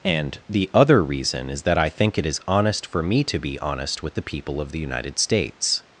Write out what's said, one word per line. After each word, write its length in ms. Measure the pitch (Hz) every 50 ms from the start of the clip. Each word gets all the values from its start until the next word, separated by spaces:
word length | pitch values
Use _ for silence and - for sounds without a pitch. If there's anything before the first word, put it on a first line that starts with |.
| -
And 360 | 98 82 78 76 69 - - - -
the 200 | 104 104 95 - -
other 300 | 113 143 143 151 110 78
reason 460 | 71 71 69 65 - - 65 65 67
is 140 | 69 71 -
that 140 | 87 85
I 120 | 82 80 78
think 280 | - - 107 107 -
it 80 | - 78
is 160 | 80 73 - -
honest 380 | - 92 101 104 107 104 - -
for 180 | - - 87 80
me 200 | 87 107 139 143
to 140 | - - 80
be 200 | 69 71 69 69
honest 420 | 71 76 71 65 69 69 - -
with 140 | - 78 -
the 60 | -
people 380 | - - - 73 - - 71 71
of 120 | 73 71
the 80 | 78 80
United 400 | 78 69 64 60 58 69 69 -
States. 640 | - - 113 107 78 - - - - - - - - _ _ _